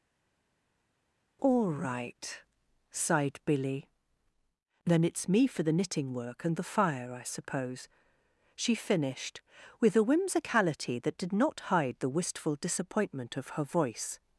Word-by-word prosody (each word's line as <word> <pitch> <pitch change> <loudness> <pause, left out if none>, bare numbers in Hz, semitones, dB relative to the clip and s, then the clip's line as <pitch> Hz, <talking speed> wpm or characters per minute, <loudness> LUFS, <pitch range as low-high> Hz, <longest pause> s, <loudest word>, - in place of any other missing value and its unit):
"All 250 -7 +4
right," 125 -4 -6 0.5
sighed 145 -4 +1
Billy. 135 -1 -1 1.0
"Then 170 -2 +5
it's 170 - -1
me 215 +9 +6
for 220 -8 -2
the 160 -2 +2
knitting 160 -6 0
work 120 +2 -8
and 165 -1 0
the 190 - -5
fire, 135 - +1
I 125 - -12
suppose," 130 -2 -6 0.7
she 235 - +2
finished, 155 - -2 0.4
with 225 -3 +5
a 220 - +8
whimsicality 235 - +2
that 150 - -2
did 190 -1 -6
not 280 +10 +1
hide 145 -10 +2
the 135 -2 -1
wistful 165 -3 -1
disappointment 175 - -2
of 135 - -8
her 155 - 0
voice. 145 -6 -2
160 Hz, 130 wpm, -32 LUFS, 135-200 Hz, 1.0 s, a